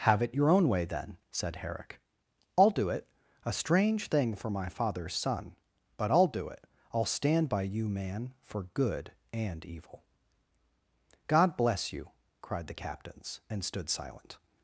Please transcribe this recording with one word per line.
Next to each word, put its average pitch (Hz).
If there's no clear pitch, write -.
'Have 107
it 117
your 143
own 185
way 92
then,' 85
said -
Herrick. -
'I'll 208
do 104
it: -
a 120
strange 208
thing 127
for -
my 98
father's 92
son. -
But 104
I'll 170
do 104
it. -
I'll 113
stand 151
by 98
you, 107
man, 101
for 101
good 87
and 98
evil.' 82
'God 165
bless 117
you!' 69
cried 87
the -
captains, -
and 104
stood 90
silent. -